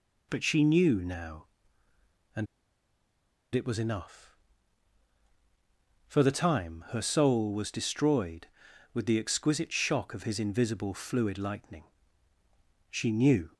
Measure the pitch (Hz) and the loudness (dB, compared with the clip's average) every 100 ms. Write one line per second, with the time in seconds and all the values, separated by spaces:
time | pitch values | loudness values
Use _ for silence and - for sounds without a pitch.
0 | _ _ _ 131 - 156 151 165 180 104 | _ _ _ -4 0 4 6 6 6 4
1 | 90 87 82 80 _ _ _ _ _ _ | -2 -6 -10 -14 _ _ _ _ _ _
2 | _ _ _ - 104 _ _ _ _ _ | _ _ _ -6 -6 _ _ _ _ _
3 | _ _ _ _ _ 123 127 110 113 104 | _ _ _ _ _ -4 -2 -2 -2 -4
4 | - - - _ _ _ _ _ _ _ | -8 -20 -20 _ _ _ _ _ _ _
5 | _ _ _ _ _ _ _ _ _ _ | _ _ _ _ _ _ _ _ _ _
6 | _ 151 135 - 175 135 85 82 - 117 | _ 2 4 2 0 0 -4 -12 -8 -6
7 | - 160 143 117 107 104 101 - - - | -2 2 4 2 0 -4 -4 -6 -6 0
8 | 147 143 87 82 - _ - - _ 123 | 2 2 -2 -10 -18 _ -20 -20 _ -6
9 | 104 110 110 - 147 151 160 - - 139 | 0 0 0 -2 0 -2 -4 -4 -2 -2
10 | - 101 117 104 104 101 117 104 101 92 | -4 -8 -6 -2 -2 0 0 0 -4 -6
11 | - 127 107 95 101 101 _ 82 - _ | -4 -2 -2 -2 -6 -6 _ -20 -20 _
12 | _ _ _ _ _ _ _ _ _ - | _ _ _ _ _ _ _ _ _ -2
13 | 120 110 135 113 80 | 0 4 4 4 2